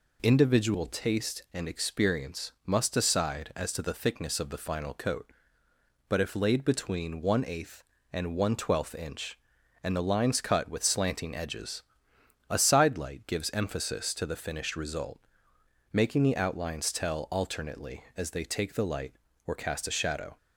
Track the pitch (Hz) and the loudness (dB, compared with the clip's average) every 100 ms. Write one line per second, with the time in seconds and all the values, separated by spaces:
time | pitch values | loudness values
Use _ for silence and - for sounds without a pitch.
0 | _ _ 113 135 135 123 107 98 80 - | _ _ 6 8 8 6 6 0 -2 -2
1 | 117 110 - - - 90 82 - - - | 0 0 -2 -8 -10 -6 -6 -4 -4 2
2 | 101 82 67 - - _ - 101 - - | 2 2 -4 -8 -10 _ 2 2 4 2
3 | - 92 78 71 78 - 90 - 85 - | 2 2 0 -4 -8 -6 -4 -2 -4 0
4 | 117 - 78 - 73 76 - 78 71 - | -2 -2 -6 -4 -4 -6 -4 -4 -4 -4
5 | 98 - - _ _ _ _ _ _ _ | -4 -4 -8 _ _ _ _ _ _ _
6 | _ 95 95 98 101 131 139 - - 90 | _ 0 2 2 2 4 2 0 -2 -4
7 | 82 82 90 110 - 85 - - _ _ | -2 -2 2 2 2 -6 -8 -16 _ _
8 | _ 90 87 85 101 113 - 92 76 - | _ -4 -2 0 2 2 2 0 0 -8
9 | 80 - - - _ _ _ _ 92 90 | -10 -8 -10 -12 _ _ _ _ -2 0
10 | 90 101 123 131 - 87 - - - - | 2 4 2 0 2 2 2 -2 0 2
11 | 92 90 85 - 82 - - - _ _ | 0 0 -6 -6 -6 -8 -10 -12 _ _
12 | _ _ _ _ _ 104 - 139 151 120 | _ _ _ _ _ 2 6 6 6 2
13 | 69 67 - 85 - 107 104 82 - - | -8 -10 -4 -4 -2 -2 -2 -2 -4 -4
14 | - - 76 73 - 80 - - 76 78 | -6 -4 -4 -4 -6 -6 -6 -6 -4 -4
15 | - - _ _ _ _ _ _ _ 104 | -6 -10 _ _ _ _ _ _ _ 2
16 | 113 143 139 107 92 - 85 80 - - | 4 6 4 4 0 0 -4 -2 -4 -2
17 | 87 78 - 95 92 - 76 - 71 - | -2 -2 -2 -2 -2 -4 -6 -8 -10 -12
18 | - - 82 87 80 - 101 - 98 71 | -12 -8 -4 -4 -4 -2 -2 0 -2 -2
19 | 65 _ _ _ - 80 - 73 - - | -6 _ _ _ -6 -4 -2 -4 -4 -2
20 | 90 73 - - _ | -2 -2 -8 -16 _